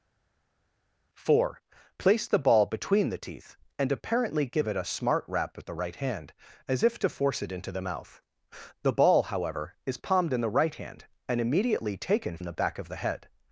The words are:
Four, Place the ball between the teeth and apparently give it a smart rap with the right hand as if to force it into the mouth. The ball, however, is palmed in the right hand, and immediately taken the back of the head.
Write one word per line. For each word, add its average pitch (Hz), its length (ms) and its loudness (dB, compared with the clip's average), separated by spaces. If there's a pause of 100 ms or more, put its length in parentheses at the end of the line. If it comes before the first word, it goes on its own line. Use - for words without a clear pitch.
(1160)
Four, 120 460 2 (380)
Place 214 280 4
the 196 120 2
ball 113 260 6
between 147 460 0
the 90 80 -4
teeth - 380 -12 (220)
and 135 140 2
apparently 156 540 -2
give 113 200 -2
it 98 120 -2
a 90 60 -2
smart 131 420 -2
rap 87 320 -2
with - 80 -12
the 87 80 -8
right 87 240 -4
hand 98 380 -6 (340)
as 131 160 2
if 233 160 2
to 190 100 2
force - 320 -2
it 87 80 -6
into 90 220 -6
the 92 100 -4
mouth. 90 400 -8 (640)
The 135 80 2
ball, 139 320 4
however, 80 500 -4 (140)
is 127 100 -4
palmed 180 340 2
in 120 100 2
the 113 80 0
right 147 260 0
hand, - 320 -12 (200)
and 120 120 0
immediately 123 580 0
taken 135 440 -2
the 87 160 -6
back 92 220 0
of 85 80 -8
the 85 80 -8
head. - 340 -4 (220)